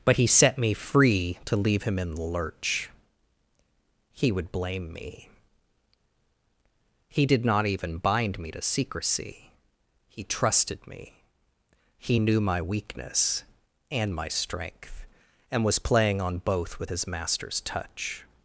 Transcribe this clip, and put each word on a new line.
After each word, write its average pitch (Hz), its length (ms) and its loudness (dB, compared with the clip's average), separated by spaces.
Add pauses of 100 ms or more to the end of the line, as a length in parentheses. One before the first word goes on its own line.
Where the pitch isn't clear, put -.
But 131 140 4
he 123 100 4
set - 300 6
me 113 160 2
free 101 720 4
to - 100 0
leave 104 280 2
him 98 160 0
in 90 160 -4
the 82 60 -6
lurch. 82 680 -4 (1200)
He 135 180 0
would 90 200 -4
blame 90 400 -6
me. - 380 -14 (1800)
He 147 180 4
did 123 200 4
not 107 220 4
even 90 300 -4
bind 101 420 0
me 82 120 -8
to - 100 -10
secrecy; - 920 -4 (560)
he - 160 -14
trusted - 640 0
me. - 340 -18 (760)
He 120 220 0
knew 110 220 4
my 90 220 0
weakness - 840 -4 (460)
and 110 240 0
my 78 140 -4
strength, - 760 -8 (460)
and 120 140 0
was 104 140 2
playing 107 420 2
on 90 180 -2
both 90 400 -2
with - 120 -8
his 87 200 -4
master's - 540 -6
touch. - 640 -8 (200)